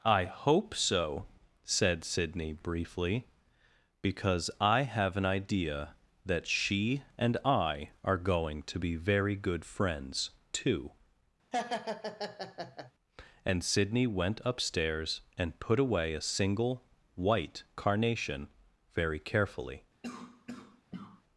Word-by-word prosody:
"I - - +6
hope - - +2
so," - - +2 0.4
said 85 -2 +3
Sidney 80 -2 -2
briefly, 85 +7 -3 0.7
"because 95 -3 +1
I 105 +4 +6
have 100 -9 0
an 100 -1 +1
idea 95 -7 -1 0.3
that - - -1
she 115 +8 +2 0.2
and 120 0 +3
I - - +2
are 95 0 +3
going 80 -5 -1
to - - -6
be 85 -2 -2
very 100 +4 +2
good 95 -5 -3
friends 75 -9 -2 0.2
too." - - 0 2.5
And 90 -3 +1
Sidney 105 +7 +3
went 100 0 -1
upstairs 80 -10 0 0.2
and 85 -4 -3
put 115 - +2
away 85 -12 +2
a 75 - -4
single 115 +6 +1 0.3
white - - +1
carnation 105 -9 0 0.4
very 80 -3 0
carefully. - - -2
95 Hz, 100 wpm, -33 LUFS, 80-105 Hz, 2.5 s, I